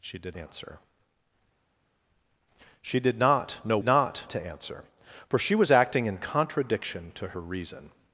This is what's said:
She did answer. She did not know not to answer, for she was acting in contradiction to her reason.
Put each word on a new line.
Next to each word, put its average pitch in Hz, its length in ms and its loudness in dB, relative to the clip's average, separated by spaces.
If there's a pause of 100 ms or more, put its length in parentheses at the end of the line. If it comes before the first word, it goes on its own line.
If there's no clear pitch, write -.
She - 160 -14
did 87 200 -12
answer. - 440 -16 (2000)
She - 180 -2
did 123 180 0
not 127 480 2
know 110 180 2
not 131 480 2
to 85 160 -6
answer, - 380 -12 (440)
for 131 80 2
she - 160 2
was 202 180 4
acting 123 360 6
in 98 100 -2
contradiction 113 920 -2
to - 180 -10
her 90 120 -8
reason. 85 500 -10 (220)